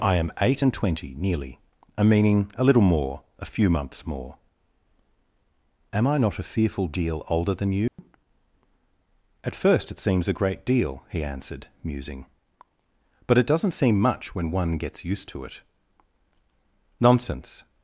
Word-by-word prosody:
'I 95 -3 +3
am 85 -2 0
eight 135 +3 +3
and 135 -3 +4
twenty 80 - -3
nearly 75 -8 -4 0.4
a 105 - +2
meaning 105 -2 +5
a 130 - -1
little 130 -4 +7
more, 75 -8 +1 0.2
a - - -8
few 105 -4 +1
months 70 -6 -3
more. 65 -4 -9 1.6
Am 110 +5 +2
I 145 +1 +2
not 110 -6 +1
a - - -5
fearful 110 -4 -1
deal 80 0 -4
older 85 +3 0
than 100 +1 -2
you?' 105 +5 -3 1.4
'At - - -4
first - - +3
it - - -10
seems 90 -2 +1
a - - +2
great 95 -3 -2
deal,' 120 - 0
he 80 - -4
answered, 70 -2 -8 0.2
musing. 70 -3 -8 1.0
'But 125 0 +5
it 125 - +5
doesn't 165 +7 +2
seem 115 -10 +4
much - - 0
when 85 -4 -3
one 85 -3 -1
gets 75 -2 -8
used 95 +3 -4
to - - -8
it.' - - -14 1.4
'Nonsense!' 120 0 +3
95 Hz, 155 wpm, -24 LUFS, 80-110 Hz, 1.6 s, little